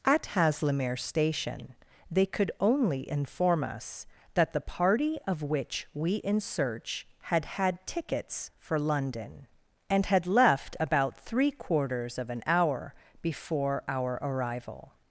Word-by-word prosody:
At 285 +4 +5
Haslemere 145 -6 +2
station 155 -4 -1 0.4
they 190 +3 +4
could 200 +1 0
only 200 - +2
inform 155 +3 +1
us - - -7 0.3
that - - +4
the - - 0
party 235 - +2
of 175 -6 -2
which 145 -3 -2
we 165 +7 0
in 210 0 0
search 135 - -3 0.2
had 165 -2 +1
had 185 -1 -1
tickets 340 -1 -4
for 155 - -1
London, 135 -7 -3 0.4
and 195 0 +4
had 185 -3 +3
left 220 - +5
about 135 -4 +1
three 265 +5 +1
quarters 130 - -2
of 125 -1 -5
an 120 -2 -5
hour 155 -5 +2 0.3
before 145 -4 -2
our 125 -1 -2
arrival. 125 -3 -5
155 Hz, 130 wpm, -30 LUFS, 135-190 Hz, 0.4 s, At